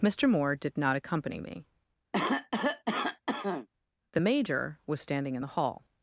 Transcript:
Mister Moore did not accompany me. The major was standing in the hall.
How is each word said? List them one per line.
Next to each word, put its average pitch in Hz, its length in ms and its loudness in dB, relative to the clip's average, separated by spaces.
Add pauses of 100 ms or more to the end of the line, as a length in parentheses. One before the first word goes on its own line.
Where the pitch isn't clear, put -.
Mister 208 260 4
Moore 143 280 4
did 143 220 -4
not 135 180 4
accompany - 440 -4
me. - 280 -12 (2500)
The 156 80 4
major 156 680 0
was 147 140 -4
standing 139 340 -2
in 123 80 -4
the 139 160 -6
hall. 127 280 0 (180)